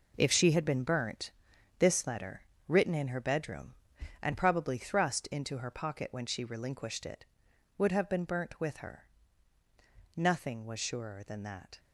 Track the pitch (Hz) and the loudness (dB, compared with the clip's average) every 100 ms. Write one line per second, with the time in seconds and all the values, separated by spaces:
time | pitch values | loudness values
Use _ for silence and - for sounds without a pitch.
0 | _ - 143 - 180 156 151 131 127 165 | _ 4 4 8 6 6 2 0 2 0
1 | 113 - - _ _ - _ _ 180 175 | 0 -6 -12 _ _ -20 _ _ 6 6
2 | - 117 95 - _ _ - 170 - 160 | -2 -6 -8 -12 _ _ 4 4 4 0
3 | 135 127 123 147 - 69 67 - _ _ | -2 -2 0 0 -2 -10 -12 -18 _ _
4 | - - - - 185 170 160 127 - 202 | -14 -4 -4 2 2 4 0 -4 0 0
5 | 160 - - 147 139 135 123 - 156 143 | 2 -2 -4 -6 -4 -6 -6 -6 -8 -6
6 | - 127 120 - 120 117 123 135 113 - | -8 -6 -6 -6 -6 -4 -6 -6 -6 -6
7 | - - - _ _ _ _ - 196 190 | -8 -12 -16 _ _ _ _ 0 2 2
8 | 190 185 175 175 165 - 156 - - - | 2 -2 0 -4 -4 -4 -4 -4 -12 -14
9 | _ _ _ _ _ _ _ _ _ - | _ _ _ _ _ _ _ _ _ -20
10 | - - 175 175 139 113 110 113 - 123 | -12 2 2 2 -2 -8 -8 -6 -4 -4
11 | 110 98 101 104 104 95 - - _ | -6 -10 -8 -8 -6 -10 -14 -20 _